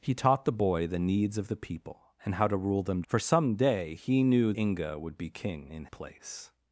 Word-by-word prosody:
He 130 - -2
taught 135 +2 +3
the - - +3
boy 95 -7 0
the 90 +1 -4
needs 100 +4 0
of 105 -2 -4
the 110 - -4
people 85 -4 -13
and 100 -2 -3
how 105 +3 +3
to 100 -1 -1
rule 100 +1 -1
them 95 -2 -3
for 115 - +1
some 145 -4 +3
day 100 - +1
he 130 +9 +1
knew 120 -4 +4
Inga 90 -8 -2
would 80 0 -11
be 85 - -7
King 80 -7 -9
in 80 -2 -13
place. - - -14
100 Hz, 225 wpm, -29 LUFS, 85-115 Hz, -, knew